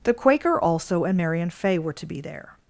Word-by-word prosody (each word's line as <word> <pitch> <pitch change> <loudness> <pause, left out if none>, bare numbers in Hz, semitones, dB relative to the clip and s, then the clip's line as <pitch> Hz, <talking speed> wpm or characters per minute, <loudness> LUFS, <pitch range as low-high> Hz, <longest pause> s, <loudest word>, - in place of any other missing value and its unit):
The 240 - +3
Quaker 290 +7 +3
also 165 +1 0
and 185 +2 0
Marion 170 0 -1
Fay 190 +1 -1
were 160 -1 -5
to 130 - -13
be - - -10
there. - - -15
175 Hz, 220 wpm, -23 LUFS, 165-240 Hz, -, The